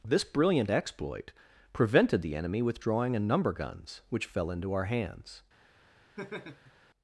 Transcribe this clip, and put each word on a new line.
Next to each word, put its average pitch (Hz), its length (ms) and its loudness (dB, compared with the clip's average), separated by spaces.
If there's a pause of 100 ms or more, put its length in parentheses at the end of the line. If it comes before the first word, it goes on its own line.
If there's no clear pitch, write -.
This 139 200 2
brilliant 143 480 2
exploit 69 640 -4 (400)
prevented 123 480 6
the 76 140 -4
enemy 87 260 -2
withdrawing 120 540 0
a 107 40 0
number 117 320 2
guns - 580 -10
which 117 160 -4
fell 87 240 -4
into 90 220 -4
our 95 140 -2
hands. - 580 -6 (1600)